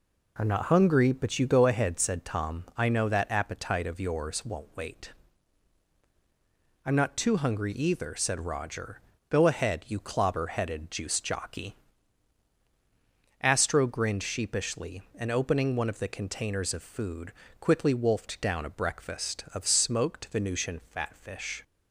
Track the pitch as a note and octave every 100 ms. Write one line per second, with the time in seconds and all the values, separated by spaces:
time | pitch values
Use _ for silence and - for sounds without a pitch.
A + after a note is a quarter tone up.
0 | _ _ _ - G#2+ G2+ - E3+ F#3+ D3
1 | B2+ B2+ B2 - B2+ C3 B2+ A2 G2 E2+
2 | - F2+ - E2+ D#2+ E2 E2+ - A#2 A#2
3 | A2 G#2 G#2 G#2+ - G#2+ - F#2 F2 F2
4 | F#2 D#2+ D2+ - A#2 E2 D2 - D#2+ -
5 | - - _ _ _ _ _ _ _ _
6 | _ _ _ _ _ _ _ _ C3 C#3
7 | C#3 - A#3 G#3 C#3 G#2 G#2 G2+ D#3+ F3
8 | D2+ - - F2+ E2+ D2 F2+ - F2+ G2+
9 | _ _ _ D3 E3 C3+ A#2 E2 - G#2
10 | - - G2 - E2+ - F2 D#2+ D#2+ -
11 | D#2+ - - - - - F#2+ - _ _
12 | _ _ _ _ _ _ _ _ _ _
13 | _ _ _ _ C3 C3+ - D3+ C3 A#2+
14 | A2 G2+ - - A2 G2+ - - E2+ F#2
15 | - - A#2 A#2+ C3 C#3+ C3+ B2 A2+ G#2+
16 | G2 - G2 - A2 G2 F2+ F2 - -
17 | G2+ E2 F2 - - - - D#3+ D3+ B2
18 | A#2 G#2+ - - G#2+ E2 D#2 - E2+ -
19 | - F2 - - - G2+ - - - A#2
20 | D3 - - G#2+ G2 F2+ - E2+ - F2
21 | D2+ - - F#2 - - - _ _